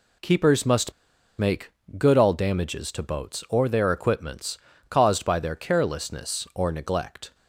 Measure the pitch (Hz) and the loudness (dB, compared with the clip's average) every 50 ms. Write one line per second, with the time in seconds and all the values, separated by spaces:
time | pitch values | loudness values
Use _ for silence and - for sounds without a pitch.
0 | _ _ _ _ - - 180 175 - 151 143 131 - 123 123 117 - - _ _ | _ _ _ _ 0 0 2 4 6 4 4 4 4 2 2 2 0 -4 _ _
1 | _ _ _ _ _ _ _ - 104 101 95 - - - _ _ _ - - 98 | _ _ _ _ _ _ _ 0 0 0 0 -2 -6 -20 _ _ _ -18 -6 2
2 | 143 143 139 131 113 101 90 80 98 98 98 90 87 - - - - - - - | 4 4 6 6 6 4 4 2 0 0 0 -2 -2 -4 -6 -10 -10 -10 -10 -10
3 | 80 - 78 71 67 - - - - _ 113 117 131 127 110 113 104 95 87 - | -8 -6 -8 -8 -8 -10 -12 -14 -8 _ -2 -2 0 0 0 0 2 0 0 0
4 | - 120 110 - 92 78 65 - - - - _ _ _ _ _ _ _ - 139 | 0 -2 -2 -2 -4 -12 -12 -10 -12 -12 -12 _ _ _ _ _ _ _ 2 4
5 | 123 107 98 - - - 87 85 80 80 80 - - - 175 170 143 87 73 76 | 4 4 4 2 0 -2 -2 0 -2 -6 -8 -8 -4 -2 0 0 0 -2 -4 -8
6 | - - 80 65 - - - - - - _ - 92 87 82 78 73 - 90 87 | -10 -10 -10 -10 -8 -8 -8 -8 -10 -10 _ -4 -2 -2 -2 -6 -4 -4 -4 -4
7 | 65 - _ - - - _ _ _ | -4 -6 _ -18 -18 -18 _ _ _